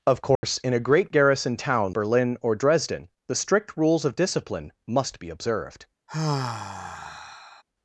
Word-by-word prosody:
Of 130 -3 +4
course 135 -1 +1
in 130 - -1
a 120 - +2
great 130 - +3
garrison 140 -4 +4
town 110 -10 0
Berlin 120 +4 +1
or 115 -2 0
Dresden 145 +7 +1 0.2
the - - -4
strict 205 +1 +1
rules 160 0 +2
of 145 - -1
discipline 160 - -2 0.2
must - - -2
be - - -14
observed. - - -6
135 Hz, 140 wpm, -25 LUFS, 120-155 Hz, 0.2 s, Of